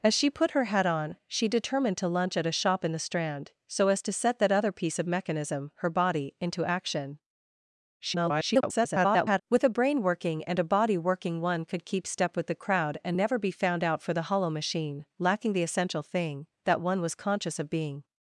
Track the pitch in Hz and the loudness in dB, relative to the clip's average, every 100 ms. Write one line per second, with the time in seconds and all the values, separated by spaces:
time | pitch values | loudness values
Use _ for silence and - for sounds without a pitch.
0 | 220 - 285 - 320 285 226 202 185 160 | 4 4 2 2 0 2 2 2 2 0
1 | 156 - _ - 220 233 - 269 254 185 | -2 -8 _ -2 0 0 0 0 0 0
2 | 180 175 185 185 165 - 196 185 165 160 | 0 0 0 0 -2 0 0 0 -2 -4
3 | - 175 160 143 147 _ _ - 196 196 | -4 -2 -2 -6 -10 _ _ 2 2 2
4 | - 196 240 247 202 196 208 - 170 - | -2 0 -2 2 2 4 0 -2 -4 -2
5 | 170 175 - 156 147 143 143 _ 175 165 | -2 -2 -2 -4 -4 -6 -6 _ -2 0
6 | 180 160 139 _ 175 175 165 180 - 156 | 0 0 -4 _ -6 -2 -2 -2 -2 -6
7 | 139 147 _ _ _ _ _ _ _ _ | -6 -12 _ _ _ _ _ _ _ _
8 | - 175 170 156 - 269 - - 233 196 | -4 0 2 0 4 2 2 0 0 4
9 | 185 214 214 196 _ 240 269 220 262 294 | 4 4 4 0 _ 2 4 2 2 2
10 | 185 175 175 156 156 180 165 196 226 185 | 0 0 -2 -4 -2 -2 2 2 2 2
11 | 170 185 180 165 175 170 160 175 - 190 | 0 -2 -2 -2 -2 -2 -4 -8 -4 -6
12 | - - 180 - - 165 - 185 151 147 | -4 -2 0 0 -4 -6 0 0 0 -4
13 | 180 175 208 247 196 - 185 175 170 156 | -2 0 0 0 -2 0 0 0 0 -2
14 | - 170 160 196 175 156 - 165 156 143 | -2 -4 0 0 0 -2 -4 -4 -4 -8
15 | - _ 180 208 220 190 165 - 180 156 | -14 _ 0 0 0 0 0 -2 -2 -4
16 | - 180 165 139 156 _ - 175 175 190 | -4 -4 -4 -6 -12 _ 0 2 2 0
17 | 165 - 202 202 170 - 151 160 156 143 | -2 -4 -2 -2 -2 -6 -4 -4 -4 -8
18 | - _ | -14 _